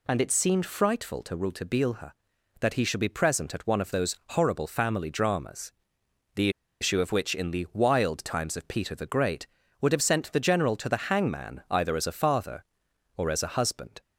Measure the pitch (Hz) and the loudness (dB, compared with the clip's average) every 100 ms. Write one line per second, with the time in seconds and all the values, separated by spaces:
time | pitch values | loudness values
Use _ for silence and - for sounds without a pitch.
0 | - 127 131 - 185 185 175 - 202 233 | 0 0 2 2 2 2 0 2 2 2
1 | - 64 - 87 95 - 90 123 131 110 | -6 -10 -6 -4 -4 -4 -2 0 0 -2
2 | 73 _ _ _ _ _ 113 - 117 104 | -12 _ _ _ _ _ 0 2 0 0
3 | 104 - 165 - 76 80 - 107 92 95 | -2 2 2 2 -4 -4 0 0 0 0
4 | 90 - - - 160 87 78 - 117 107 | 0 -4 -4 0 2 0 -4 -2 -2 -2
5 | 80 76 107 95 57 - - _ _ _ | -4 0 0 0 -4 -12 -16 _ _ _
6 | _ _ _ - 101 - _ _ - 95 | _ _ _ 0 0 0 _ _ 0 2
7 | 90 104 - - 87 87 87 104 120 135 | 2 0 0 -2 -2 -2 -4 2 4 4
8 | 95 80 - 82 80 85 - 117 95 - | 2 -2 -4 -4 -4 -6 -4 -4 -4 -6
9 | 80 131 127 80 - _ _ _ 143 151 | -4 0 0 -2 -10 _ _ _ 2 2
10 | - 156 - 147 131 180 143 110 120 117 | 2 2 2 0 2 4 4 2 -2 -2
11 | - 196 160 71 58 - - 90 85 80 | 0 2 2 -2 -8 -12 0 0 2 0
12 | 85 - 151 135 - - _ _ _ _ | -2 0 2 2 -2 -12 _ _ _ _
13 | _ - 82 78 - - 120 - 60 - | _ -4 -2 0 -2 0 -2 -4 -16 -18
14 | _ | _